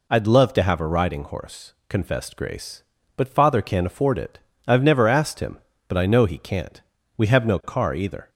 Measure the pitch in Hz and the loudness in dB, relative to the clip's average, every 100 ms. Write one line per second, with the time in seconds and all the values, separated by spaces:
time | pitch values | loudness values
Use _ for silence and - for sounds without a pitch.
0 | _ 117 107 123 127 - 95 82 80 85 | _ 0 4 4 4 2 0 0 0 0
1 | 87 73 73 - - - - _ _ 104 | -2 -4 -10 -12 -14 -20 -20 _ _ -6
2 | - 62 - - - - - - _ _ | -4 -8 -8 -10 -10 -10 -14 -20 _ _
3 | _ - 131 - 147 123 - 95 90 - | _ -8 -4 2 2 2 -2 -2 -2 -2
4 | 139 98 - - _ _ - 123 143 135 | -2 -2 -8 -16 _ _ 0 2 4 4
5 | 110 135 151 - 52 - _ _ _ 90 | 4 2 -2 -8 -10 -10 _ _ _ -2
6 | 95 120 107 67 - 95 - - _ _ | 2 2 2 -2 -8 -8 -8 -16 _ _
7 | _ - 107 131 113 90 - 131 98 69 | _ -4 2 2 2 -2 -2 -4 -4 -4
8 | 95 - - | -6 -8 -16